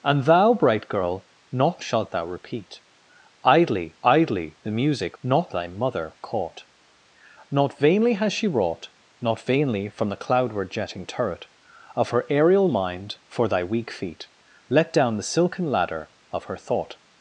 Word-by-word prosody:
And 140 0 +3
thou, 180 - +7
bright 110 - +2
girl, 90 +1 -3 0.2
not - - +1
shalt - - -2
thou 85 - -3
repeat 90 0 -11 0.6
Idly 130 - +4
Idly 125 - +3
the 110 - -6
music 130 +5 -1
not 135 - +1
thy 85 -1 -5
mother 95 -4 -4
caught; - - -6 0.9
Not 140 0 +1
vainly 205 - +4
has 210 -1 0
she 215 +1 0
wrought, 85 - -2 0.3
Not 115 0 -2
vainly 125 -7 0
from 110 +1 -4
the 100 - -4
cloudward 115 -7 -1
jetting - - -7
turret - - -5 0.5
Of - - 0
her 120 +1 +1
aerial 175 +6 +5
mind, 95 - -3
for - - -1
thy 90 - 0
weak 115 +3 -4
feet, - - -10 0.4
Let 165 +1 +3
down 115 -3 +3
the 100 - -5
silken 175 +2 +1
ladder 80 - -2 0.2
of - - -6
her - - -7
thought. - - -4
125 Hz, 155 wpm, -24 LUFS, 95-160 Hz, 0.9 s, thou